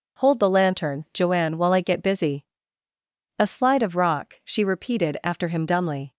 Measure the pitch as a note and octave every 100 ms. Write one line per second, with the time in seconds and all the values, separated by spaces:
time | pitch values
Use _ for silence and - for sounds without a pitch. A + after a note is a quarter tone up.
0 | _ _ C4+ B3+ G3+ F#3+ F#3+ F#3 D#3 C#3
1 | - - F3 F3+ D#3+ D#3+ F3 F#3 F#3 F3
2 | G3 G3 D#3 C#3+ _ _ _ _ _ _
3 | _ _ _ - G#3 - B3+ C4+ G#3 F3
4 | F3 D3 - - - - G3 F#3+ - A#3
5 | D#3+ D3 F3 F3 E3+ E3+ D#3+ F3 F3 C#3
6 | C3+